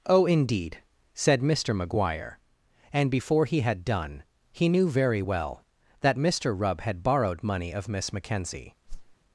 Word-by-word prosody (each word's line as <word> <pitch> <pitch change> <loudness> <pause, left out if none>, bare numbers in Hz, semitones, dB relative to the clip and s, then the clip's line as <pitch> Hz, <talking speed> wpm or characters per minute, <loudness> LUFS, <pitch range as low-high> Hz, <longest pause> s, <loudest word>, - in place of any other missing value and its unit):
"Oh, 185 0 +7
indeed," 125 - +1 0.3
said 125 - +3
Mister 140 -6 +1
Maguire; 90 -3 -3 0.5
and 145 -2 +2
before 155 +4 +2
he 165 -1 0
had 110 -8 -2
done, 80 - -4 0.3
he 170 +8 +1
knew 180 +1 +4
very 130 -7 +2
well 95 -3 -4 0.4
that 135 -2 +4
Mister 145 - +1
Rubb 95 -3 -1
had 90 -1 -6
borrowed 100 - +1
money 95 -4 -4
of 100 +2 -7
Miss 95 -2 -4
Mackenzie. 100 -3 -7
115 Hz, 150 wpm, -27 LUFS, 95-145 Hz, 0.5 s, Oh